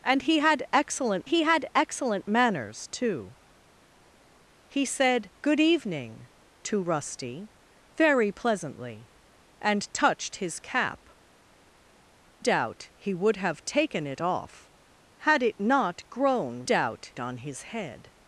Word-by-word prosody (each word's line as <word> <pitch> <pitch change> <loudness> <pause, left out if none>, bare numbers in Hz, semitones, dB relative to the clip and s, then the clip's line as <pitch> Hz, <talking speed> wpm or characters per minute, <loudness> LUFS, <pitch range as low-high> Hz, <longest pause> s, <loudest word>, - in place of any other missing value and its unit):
And 260 +2 +3
he 320 -1 +4
had 310 0 +4
excellent 255 -7 +1
he 335 -1 +3
had 325 0 +4
excellent 255 - 0
manners, 205 - +1
too. 240 -3 -4 1.3
He 280 -1 0
said 250 -5 +2
"Good 300 +1 +2
evening!" 175 - +1 0.4
to 210 -3 -1
Rusty 155 - -5 0.5
very 275 -10 +5
pleasantly 125 - -5 0.5
and 210 -1 0
touched - - +1
his - - -6
cap. - - -2 1.3
Doubt - - -1
he 200 -2 -5
would 210 +4 +2
have 180 -5 -3
taken 270 - 0
it 135 +2 -8
off 180 +2 -4 0.6
had 305 -4 +6
it 225 -3 0
not 225 -4 +1
grown 230 - -1
doubt 125 - -1
on 125 +1 -7
his 135 +1 -11
head. 225 - -10
215 Hz, 120 wpm, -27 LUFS, -, 1.3 s, had